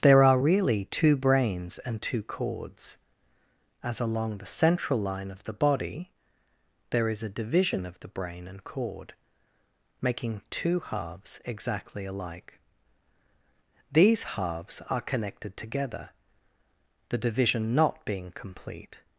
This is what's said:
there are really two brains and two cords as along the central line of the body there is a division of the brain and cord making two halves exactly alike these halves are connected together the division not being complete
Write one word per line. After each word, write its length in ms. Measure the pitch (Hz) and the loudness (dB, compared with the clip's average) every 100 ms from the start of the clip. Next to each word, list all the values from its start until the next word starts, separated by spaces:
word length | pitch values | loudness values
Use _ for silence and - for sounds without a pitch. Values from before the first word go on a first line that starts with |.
there 220 | 143 135 | 10 10
are 160 | 135 131 | 8 6
really 480 | 143 196 175 104 98 | 4 2 2 0 0
two 320 | - 156 139 | 2 4 6
brains 600 | 135 135 120 90 87 - | 4 4 2 -2 -6 -8
and 220 | - 113 | -6 -6
two 220 | - 117 | -4 -6
cords 720 | - - 120 95 85 95 - - _ _ _ _ _ _ _ _ | -6 -6 -4 -4 -10 -10 -12 -12 _ _ _ _ _ _ _ _
as 160 | 123 117 | -4 -2
along 380 | 117 113 110 104 | 0 0 -2 -4
the 80 | - | -4
central 520 | - 160 175 - 120 | 2 4 2 0 0
line 320 | 101 95 98 | 0 -4 -8
of 140 | 92 | -10
the 100 | - | -12
body 580 | 107 147 139 87 113 180 _ _ _ _ _ _ _ _ | 0 2 2 -2 -8 -12 _ _ _ _ _ _ _ _
there 200 | 120 113 | 0 0
is 120 | 107 | -2
a 140 | 107 101 | -6 -6
division 500 | 110 165 185 98 90 | 0 0 2 -2 -6
of 140 | - | -10
the 80 | 98 | -12
brain 400 | - 90 87 90 | -8 -8 -8 -12
and 160 | 95 | -12
cord 500 | - 135 117 87 87 - _ _ _ _ _ _ _ _ | -10 -6 -6 -6 -14 -20 _ _ _ _ _ _ _ _
making 400 | 127 120 117 107 _ | -2 -2 -4 -6 _
two 300 | - 170 175 | -4 0 0
halves 640 | - 104 85 87 - - | -2 -6 -6 -10 -12 -10
exactly 600 | - 107 - 104 - 104 95 | -10 -4 -4 -4 -6 -8 -6
alike 540 | 98 90 85 - _ _ _ _ _ _ _ _ _ _ _ _ _ _ | -6 -8 -10 -16 _ _ _ _ _ _ _ _ _ _ _ _ _ _
these 320 | 147 208 220 - - | 6 6 6 -2 -2
halves 440 | 90 82 90 - - | -2 -4 -6 -8 -4
are 120 | 127 | -4
connected 560 | - 123 104 - 104 - | -2 -4 -4 -6 -12 -10
together 540 | 110 139 139 82 78 _ _ _ _ _ _ _ _ _ _ | -6 -4 -4 -6 -12 _ _ _ _ _ _ _ _ _ _
the 80 | 120 | -2
division 580 | 120 110 120 117 110 127 | 0 2 2 2 2 4
not 300 | 156 - - | 2 0 -6
being 260 | 98 90 | -6 -6
complete 680 | - 95 92 - 87 95 - _ | -12 -12 -12 -12 -12 -16 -20 _